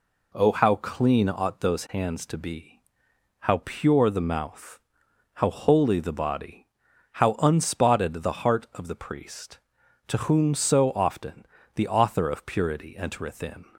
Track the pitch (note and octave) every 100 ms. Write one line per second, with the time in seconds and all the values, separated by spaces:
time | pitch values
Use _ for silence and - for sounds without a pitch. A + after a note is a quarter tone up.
0 | _ _ _ - G#2 - A2 G2+ - -
1 | B2+ B2 F#2+ F2+ F#2+ - F#2 E2+ - G2
2 | F2+ D#2+ - E2 E2 E2 - _ _ _
3 | _ _ _ _ - F#2 - - D3+ D3
4 | A#2 G2 E2+ D#2+ D2+ - - - _ _
5 | _ _ _ - G2 - - D#3 C#3 F#2
6 | E2 D#2 D2+ C#2+ - - _ _ _ _
7 | _ - A#2 - D3+ E3 - - B2 A#2+
8 | F2 E2 E2+ E2+ A#2+ A2+ - - F2 -
9 | - C#2+ - - - - _ _ _ _
10 | - B2+ - D#3 D3+ C#3+ - C#3+ C3 G2+
11 | F#2+ - D2+ - - _ _ - G#2+ G2+
12 | A#2 - D#2 D2 - - E2+ D2+ D#2+ -
13 | E2+ - D#2+ - E2+ F2+ F2